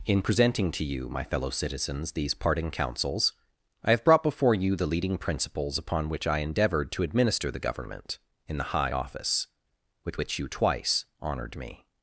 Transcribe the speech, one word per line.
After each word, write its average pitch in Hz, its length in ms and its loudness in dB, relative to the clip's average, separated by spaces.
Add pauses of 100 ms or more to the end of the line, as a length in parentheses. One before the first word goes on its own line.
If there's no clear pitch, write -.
In 98 180 4
presenting 110 480 4
to 80 120 -4
you, 67 260 -4
my 65 140 -4
fellow 67 280 -2
citizens, 71 600 -2
these 73 200 -2
parting 80 380 0
counsels, 69 640 0 (500)
I 110 80 2
have 117 140 4
brought 160 180 8
before 131 320 4
you 95 220 2
the 85 100 2
leading 87 300 0
principles 73 600 -2
upon 78 320 -2
which 78 180 -2
I 76 120 2
endeavored 78 540 0
to 92 100 0
administer 95 480 2
the - 80 -8
Government 53 580 -6 (300)
in 76 100 -6
the 67 140 -4
high 67 220 0
office - 560 -4 (580)
with - 140 -6
which - 220 -4
you 69 100 -4
twice - 580 0 (160)
honored 65 340 -6
me. 64 300 -12 (160)